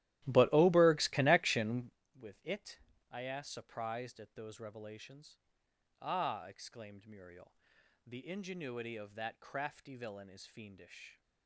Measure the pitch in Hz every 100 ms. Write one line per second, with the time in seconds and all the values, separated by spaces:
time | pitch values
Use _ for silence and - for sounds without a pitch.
0 | _ _ - 127 120 151 180 175 165 156
1 | - - 139 170 - 123 107 120 120 _
2 | _ 131 110 95 151 208 - - - _
3 | _ 123 127 135 - - - - 113 117
4 | 123 - 104 - 110 107 107 107 107 107
5 | - 139 151 - _ _ _ _ _ _
6 | 131 180 151 107 87 101 - 120 104 101
7 | 107 104 90 87 - _ _ _ _ _
8 | - 123 151 196 185 185 135 120 117 113
9 | 104 104 113 - - 139 147 - - 127
10 | 117 101 98 95 - - 107 95 87 -
11 | - - _ _